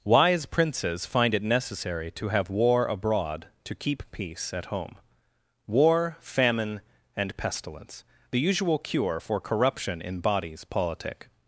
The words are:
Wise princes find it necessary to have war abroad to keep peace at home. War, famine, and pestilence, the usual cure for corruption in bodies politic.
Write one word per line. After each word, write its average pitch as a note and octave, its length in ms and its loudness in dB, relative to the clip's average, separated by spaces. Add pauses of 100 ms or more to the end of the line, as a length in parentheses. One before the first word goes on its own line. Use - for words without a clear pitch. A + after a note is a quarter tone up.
Wise D#3 440 4
princes A2+ 580 0
find A#2+ 300 2
it G2+ 80 0
necessary G2 640 -2
to G#2 200 -6
have G2 200 2
war A#2+ 380 2
abroad F#2+ 580 -2 (180)
to - 120 -8
keep C#3+ 260 -4 (100)
peace E2 400 -8
at - 140 -6
home. F#2+ 300 -6 (720)
War, D#3+ 540 4
famine, A2+ 580 0 (380)
and G2+ 180 -4
pestilence, - 720 -8 (260)
the B2 80 0
usual E3+ 400 2
cure F#2 400 0
for G#2 220 -2
corruption G#2+ 600 0
in F2+ 200 -6
bodies F2+ 420 0
politic. - 680 -4 (180)